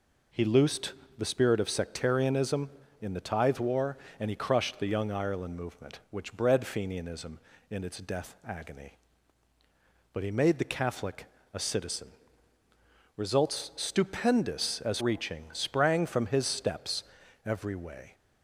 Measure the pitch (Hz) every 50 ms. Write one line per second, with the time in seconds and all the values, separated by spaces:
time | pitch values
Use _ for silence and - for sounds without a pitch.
0 | _ _ _ _ _ _ _ - 117 107 110 131 143 151 - - - - - -
1 | - - - - 110 - - - 127 123 117 107 101 - - - 101 - - -
2 | - 127 127 131 131 135 135 135 135 - 151 143 143 139 - - - _ _ _
3 | 110 101 92 90 - - 107 110 120 135 131 - 120 120 127 131 135 139 139 -
4 | - - - - 110 107 101 - - - 135 120 - - - - 104 101 104 107
5 | 107 107 101 98 98 98 98 92 90 87 87 87 87 85 - - - 76 - -
6 | _ _ - 101 90 - - - 117 123 131 127 123 - - 107 98 92 92 90
7 | 85 85 85 80 - 82 78 - _ - - - _ _ 107 98 92 90 - -
8 | 95 - 95 90 87 - - _ - 131 98 82 80 80 73 69 69 69 - _
9 | _ _ _ _ _ _ _ _ _ _ _ _ _ _ _ _ _ _ _ _
10 | _ _ _ 98 95 101 104 117 143 170 160 135 - - - - 131 123 - -
11 | - 95 - - - - _ _ _ _ - 95 - - - 104 85 85 - -
12 | 80 - - _ _ _ _ _ _ _ _ _ _ _ _ _ _ _ _ _
13 | _ _ _ - 104 92 113 139 151 156 - - - - - - - - - 196
14 | 190 190 - - - 240 254 233 165 101 76 - - - - - - 110 101 -
15 | 117 120 113 - - - 87 78 78 80 - - - - - 131 143 156 160 170
16 | 175 - - 123 117 101 135 135 123 - - - - 101 82 - - - - -
17 | - - - - - - - _ _ 107 110 98 - 104 98 90 85 82 69 65
18 | 65 73 - _ _ _ _ _